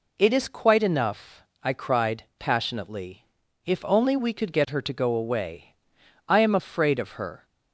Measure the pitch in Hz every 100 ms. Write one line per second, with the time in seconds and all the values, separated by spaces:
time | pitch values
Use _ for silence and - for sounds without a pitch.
0 | _ - 208 262 - - 226 220 208 151
1 | 110 101 - - _ _ 131 131 - 123
2 | 113 113 _ _ - 120 - 117 92 107
3 | 92 95 _ _ _ _ - 180 - 202
4 | 262 269 233 220 208 156 143 143 - 131
5 | 123 117 113 120 90 82 _ _ _ _
6 | _ _ - 196 220 196 - - 151 131
7 | 101 - 92 87 _ _ _